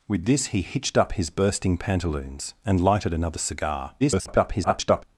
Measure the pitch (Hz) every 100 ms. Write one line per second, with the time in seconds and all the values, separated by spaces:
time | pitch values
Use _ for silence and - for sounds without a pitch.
0 | - 101 92 143 - 101 - 135 - 127
1 | 98 - 82 - 98 - 95 87 - 92
2 | 85 73 67 69 - _ 107 92 92 101
3 | - 82 82 - - 73 80 69 67 _
4 | 143 92 - 113 92 104 87 - - 98
5 | -